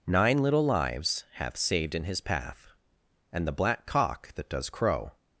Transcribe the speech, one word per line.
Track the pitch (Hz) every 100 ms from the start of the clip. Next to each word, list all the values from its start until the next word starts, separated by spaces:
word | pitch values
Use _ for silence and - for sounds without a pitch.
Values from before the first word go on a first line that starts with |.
| -
"Nine | 92 110 139
little | 139 151
lives | 151 98 65 62 85 - -
hath | - 62 -
saved | - 90 80
in | 82
his | 85 92
path..." | - 80 62 - - _ _ _ _ _ _
And | 87 78
the |
black | 71 98 120
cock | - 139 76 58 -
that | - -
does | 69 -
crow. | - 110 67 55 _ _ _